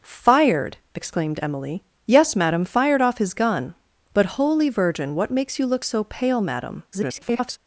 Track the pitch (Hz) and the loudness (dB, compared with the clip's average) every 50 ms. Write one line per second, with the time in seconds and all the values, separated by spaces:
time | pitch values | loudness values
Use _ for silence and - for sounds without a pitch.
0 | _ - - - - 240 247 294 311 262 175 143 - - - - _ _ _ - | _ -20 -20 2 4 6 6 6 6 4 4 2 -2 -6 -10 -14 _ _ _ -12
1 | - - - 180 160 151 156 - 156 147 147 139 135 135 151 202 _ _ _ _ | -12 -6 -4 -2 -2 -2 -2 -4 -4 -6 -6 -6 -6 -8 -10 -10 _ _ _ _
2 | _ - 233 285 320 - - 202 170 165 165 170 180 - - 240 269 294 285 262 | _ 6 6 6 6 6 2 0 0 2 2 0 -2 0 0 0 2 2 2 2
3 | 262 247 240 - 214 180 - - 226 233 202 139 127 135 170 _ _ _ _ _ | 2 0 0 -2 -4 -4 -2 -2 -2 0 0 -2 -4 -8 -12 _ _ _ _ _
4 | _ _ _ 202 202 180 - - 277 294 320 311 302 285 226 214 185 175 160 - | _ _ _ 0 0 2 0 0 0 2 2 2 0 0 0 0 0 0 0 -2
5 | 143 139 147 160 208 - 247 262 277 - - - 269 247 254 254 - - - 220 | -6 -4 -2 -4 -4 -2 -2 -4 -4 -4 -4 -4 -2 -2 -2 -4 -4 -4 -4 -4
6 | 214 _ - - 254 254 254 233 202 160 123 123 - - - 147 - _ - 185 | -4 _ -6 -4 -2 -2 0 0 -2 -2 -4 -6 -6 -8 -12 -12 -16 _ -6 -4
7 | 214 254 - - - - 233 233 247 - - _ _ | -4 -4 -4 -8 -4 -4 -2 -2 -2 -6 -8 _ _